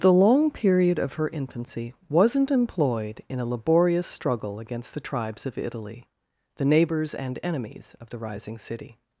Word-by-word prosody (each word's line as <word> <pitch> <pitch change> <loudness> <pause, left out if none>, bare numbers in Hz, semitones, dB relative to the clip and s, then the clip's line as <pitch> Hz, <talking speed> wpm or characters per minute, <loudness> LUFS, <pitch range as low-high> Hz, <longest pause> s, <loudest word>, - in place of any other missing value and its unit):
The 185 - +8
long 230 +12 +7
period 180 - +3
of 140 - -2
her 155 -1 -1
infancy 125 -4 -7 0.2
wasn't 235 - +4
employed 140 - 0
in 130 - -5
a 125 - -2
laborious 165 +9 +3
struggle 105 -4 -3
against 120 +2 -9
the - - -4
tribes 115 -6 -5
of 135 - -6
Italy, 115 +1 -8 0.5
the 140 - -2
neighbors 155 +1 +3
and 130 -2 -5
enemies 145 -11 -6
of 115 - -16
the 120 - -9
rising 110 0 -9
city. 115 +1 -10
135 Hz, 165 wpm, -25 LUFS, 115-175 Hz, 0.5 s, The